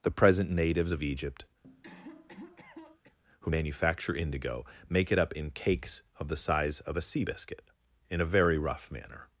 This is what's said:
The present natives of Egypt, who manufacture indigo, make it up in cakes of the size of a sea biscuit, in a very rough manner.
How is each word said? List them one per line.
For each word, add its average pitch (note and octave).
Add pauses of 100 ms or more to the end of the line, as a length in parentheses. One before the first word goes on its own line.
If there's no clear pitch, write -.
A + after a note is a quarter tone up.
The -
present F#2+
natives E2+
of D2+
Egypt, C#2+ (2000)
who E2+
manufacture D#2+
indigo, C2 (240)
make F#2
it F#2
up E2+
in D2+
cakes - (160)
of D2+
the D2+
size D2+
of -
a D#2
sea C3
biscuit, - (400)
in E2+
a E2+
very F2
rough D2+
manner. - (140)